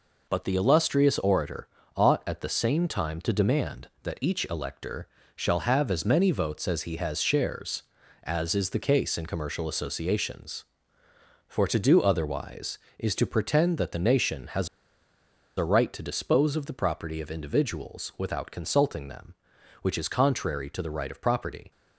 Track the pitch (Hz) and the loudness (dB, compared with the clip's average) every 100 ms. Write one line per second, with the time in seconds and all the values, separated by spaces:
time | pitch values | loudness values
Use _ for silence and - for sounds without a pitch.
0 | _ _ _ 92 - 92 104 156 - 143 | _ _ _ -2 2 2 6 4 4 4
1 | 143 - 101 92 73 69 - _ _ - | 4 4 2 2 0 -8 -12 _ _ 2
2 | 107 151 - 85 76 - 117 151 175 - | 4 4 -2 -4 -4 -2 0 2 0 -2
3 | 78 82 - 101 101 147 85 64 - _ | -2 -2 0 2 2 2 0 -6 -14 _
4 | 90 - 143 190 - 82 67 - 62 58 | -8 -2 -2 -2 -4 -4 -6 -8 -8 -8
5 | - _ _ - - 87 117 135 135 85 | -10 _ _ -6 0 2 2 2 2 0
6 | 98 151 196 104 78 76 - 85 - 80 | 2 4 4 2 -2 -2 -2 -2 -4 -4
7 | 85 76 - 147 101 - - - _ _ | -4 -2 0 0 0 -4 -8 -10 _ _
8 | - - - 85 85 101 95 107 - 139 | -20 -14 -4 -2 0 0 0 -2 2 2
9 | 76 - 80 82 76 - 80 - 71 - | 2 -4 -4 -4 -4 -4 -4 -4 -6 -4
10 | 82 104 - - - - - _ _ _ | 0 0 -2 -8 -12 -14 -16 _ _ _
11 | _ _ _ _ _ - 95 113 117 170 | _ _ _ _ _ 0 2 4 6 6
12 | 98 85 76 69 - - - - _ - | 6 2 0 -4 -6 -10 -12 -12 _ -4
13 | 113 - 120 110 - 151 175 160 90 85 | -4 0 2 2 2 2 2 0 -2 2
14 | 95 131 - 69 62 95 87 _ _ _ | 2 4 2 -4 -4 -4 -4 _ _ _
15 | _ _ _ _ _ - 82 107 123 - | _ _ _ _ _ -4 4 4 2 -4
16 | 82 - - 135 151 135 - - 92 78 | -8 -8 2 2 4 0 -6 -2 -2 -2
17 | 82 80 76 80 73 120 147 85 - - | -4 -6 -4 -6 0 0 0 -4 -8 -10
18 | - - 95 73 - - 80 143 143 - | -12 -6 -4 -4 -6 -8 0 2 2 -2
19 | 69 57 - - _ _ - - 95 87 | -8 -12 -16 -20 _ _ -20 -4 -2 -2
20 | 78 - 139 127 87 71 71 - 80 76 | -4 2 2 2 -2 -4 -4 -6 -4 -4
21 | 69 - 120 120 - - - _ _ | -6 -2 0 0 -4 -8 -16 _ _